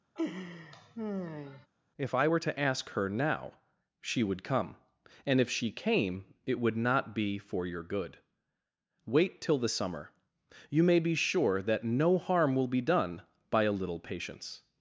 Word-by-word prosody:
If 135 -4 -5
I 150 - +4
were 165 +2 +4
to 155 -3 -3
ask 135 -2 0
her 100 -1 -1
now, 105 - -1 0.5
she - - 0
would 95 -2 -3
come; - - -1 0.5
and 130 -2 +4
if 125 -1 +3
she 115 -3 -1
came 95 - -1
it 125 - -1
would 115 -1 +1
not 120 -1 +1
be 100 -2 -1
for 100 -3 -5
your 85 -1 -6
good. 95 +4 -6 0.9
Wait 165 +7 +3
till 155 -4 +2
the 120 -3 0
summer. 100 -6 -3 0.6
You 155 +3 +4
may 175 0 +7
be 165 0 +1
sure 95 - +2
that 110 +2 0
no 150 +11 +4
harm 165 -7 +2
will 130 -1 +2
be 125 0 0
done 90 -7 +1 0.3
by 110 -1 +4
a 105 - +3
little 90 -4 -4
patience." - - -9
120 Hz, 160 wpm, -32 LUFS, 100-150 Hz, 0.9 s, may